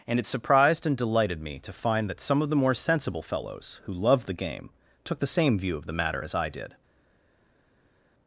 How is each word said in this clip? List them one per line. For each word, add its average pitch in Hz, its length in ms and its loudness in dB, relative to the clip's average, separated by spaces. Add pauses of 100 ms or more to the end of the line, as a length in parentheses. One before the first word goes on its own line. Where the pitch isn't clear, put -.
And 120 120 0
it 113 80 -2
surprised 139 600 4
and 143 100 2
delighted 110 440 2
me 73 180 -8
to 90 140 -14
find 110 360 0
that 87 120 -6
some 143 220 2
of 147 80 -2
the 151 60 2
more 131 180 4
sensible 120 480 0
fellows, 53 640 -8
who 101 80 -8
loved 113 340 4
the 98 60 -4
game, 73 380 -8 (340)
took - 140 -4
the 139 80 0
same 139 320 4
view 90 180 -2
of 78 100 -8
the 82 60 -8
matter 80 320 -2
as - 120 -8
I 82 140 0
did. 67 280 -10 (1500)